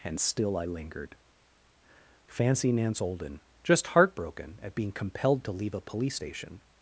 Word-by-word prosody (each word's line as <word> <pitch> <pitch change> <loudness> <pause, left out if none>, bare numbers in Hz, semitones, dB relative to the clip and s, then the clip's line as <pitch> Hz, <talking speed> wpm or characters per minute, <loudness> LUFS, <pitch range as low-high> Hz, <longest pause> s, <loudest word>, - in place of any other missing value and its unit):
And - - -6
still 100 -4 +1
I 85 - -3
lingered. 80 -2 -9 1.1
Fancy 130 +1 +2
Nance 115 -2 0
Olden 85 -6 -6 0.2
just 170 +1 +5
heartbroken 170 - +3
at - - -12
being 105 -4 -3
compelled 130 +8 0
to 105 - -5
leave 105 +2 -6
a 100 - -5
police 130 +5 -3
station! - - -8
105 Hz, 150 wpm, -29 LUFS, 90-130 Hz, 1.1 s, just